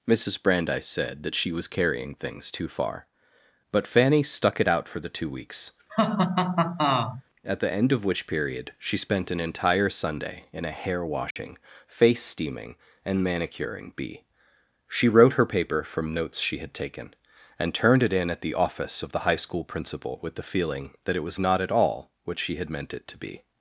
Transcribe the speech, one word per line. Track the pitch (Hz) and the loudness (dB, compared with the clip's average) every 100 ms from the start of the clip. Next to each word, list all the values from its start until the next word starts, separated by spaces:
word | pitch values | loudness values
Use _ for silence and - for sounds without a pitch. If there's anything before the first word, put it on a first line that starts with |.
| - | 4
Missus | 113 - - | 2 2 0
Brandeis | 98 90 80 65 - | 2 2 0 -2 -2
said | - 69 73 | -2 -4 -4
that | 82 | -6
she | - 92 | -4 -2
was | 82 - | -4 -4
carrying | - 87 67 71 | 0 0 0 -6
things | 69 64 55 - | -8 -10 -8 -8
too | - 82 | -6 -6
far, | - 58 - _ _ _ _ _ _ _ | -2 -4 -4 _ _ _ _ _ _ _
but | 104 - | -2 4
Fanny | 120 131 151 | 4 6 4
stuck | 139 - 104 - | 2 2 2 2
it | 98 | 2
out | 85 - | 2 -2
for | 87 | -10
the | 82 | -8
two | - 78 | -6 -6
weeks, | 65 - - - _ _ - 202 - 180 180 175 - 165 - 143 127 110 110 _ _ | -6 -4 -4 -4 _ _ -2 0 2 0 2 0 0 0 0 2 2 -2 -8 _ _
at | 98 98 | -6 0
the | 98 | 0
end | 92 127 | 2 2
of | 131 | 4
which | 101 90 - | 2 -2 -2
period | 80 73 64 65 - | -2 -2 -4 -10 -10
she | - 104 | -4 -4
spent | - 98 87 | 0 -2 0
an | 87 | -4
entire | 82 - 90 92 98 | -4 0 2 4 2
Sunday | - 82 76 - - - | 0 -2 -4 -8 -12 -14
in | - | -8
a | 82 | -8
hair | 76 - 180 | -6 -4 -4
washing, | 170 139 - - 107 - - - _ | -2 -4 -6 -8 -12 -14 -20 -20 _
face | - 117 120 | 4 6 6
steaming, | - - 78 62 55 - _ _ | 0 -2 -6 -6 -12 -16 _ _
and | - 98 | -2 0
manicuring | 92 87 82 - 62 50 - - | 2 0 -4 -4 -6 -6 -12 -8
bee. | 67 - _ _ _ _ _ _ _ | -8 -10 _ _ _ _ _ _ _
She | - 120 | 2 6
wrote | 110 127 | 8 8
her | - 120 | 6 2
paper | 98 85 78 | 2 0 -2
from | 76 - 80 | -2 -6 -4
notes | 80 80 - | -4 -4 -4
she | - - | -4 -6
had | 73 | -8
taken, | - 71 - - _ _ _ - _ | -8 -8 -8 -16 _ _ _ -20 _
and | 85 | -4
turned | - 113 131 | 4 6 6
it | 117 | 4
in | 92 87 | 2 0
at | 82 | -2
the | 80 | -4
office | - 73 - - - | 0 0 0 -2 -2
of | 73 | -2
the | - | -2
high | 90 82 | 0 0
school | - 87 | 0 -4
principal | 78 - - 73 - 64 | -6 -6 -4 -6 -8 -8
with | 82 - | -8 -10
the | |
feeling | - 95 82 69 69 - - | -4 -2 0 -4 -8 -8 -4
that | 90 | -2
it | |
was | 78 92 | -4 0
not | 92 92 | 2 2
at | 92 | 2
all | 110 82 57 - _ | 4 2 0 -12 _
what | - 85 | -8 -6
she | - 76 | -4 -6
had | 80 | -6
meant | 73 69 | -6 -8
it | 71 - | -10 -10
to | - | -12
be. | 50 50 _ _ | -12 -14 _ _